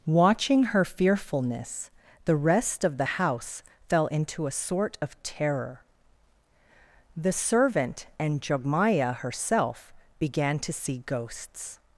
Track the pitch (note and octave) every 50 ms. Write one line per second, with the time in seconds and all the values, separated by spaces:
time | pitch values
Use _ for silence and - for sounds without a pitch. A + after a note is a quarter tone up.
0 | _ D#3 D#3 E3+ E3+ F#3+ A3+ - - - C4+ C4+ C4 A3 - G3 F3 - - -
1 | F#3 F#3 G3+ G3 - - - C#3 B2+ B2 A#2+ - A2+ - - - - - _ -
2 | _ - - _ - - D#3+ D3 C#3+ E3 E3+ A3 B3 - - - - F3 C#3+ B2+
3 | C3+ - - - F#3 D#3+ B2+ A#2 - - - - - - _ _ - _ F3 E3
4 | D#3 - D3+ D3+ D#3 - - - D#3+ C3+ - - - - F#3 F3+ G#3 A3 - _
5 | D3+ C3+ - _ - - - - D3+ D3 C#3+ C3 A#2+ B2 B2+ - _ _ _ _
6 | _ _ _ _ _ _ _ _ _ _ _ _ _ _ _ _ - _ _ _
7 | _ _ - E3 D#3 F#3 F3+ - - - A3+ A#3 C4+ C#4 G#3+ D#3+ C3 A#2+ C3+ -
8 | - - _ - D#3 D3+ D3+ C#3 - - D3 C3+ B2 C#3+ D3 E3 G3+ A3+ G#3+ D#3
9 | B2+ B2 B2 - - B2 - - - - A3 A3+ C#3+ A#2+ A#2 - - - - -
10 | _ _ _ _ D#3+ C#3+ - D#3+ C#3+ C#3+ D3 D3 - - D#3+ - - - C3+ B2+
11 | B2 - C#3+ A#2+ A#2 A#2+ - - - - _ - - - - _ _ _ _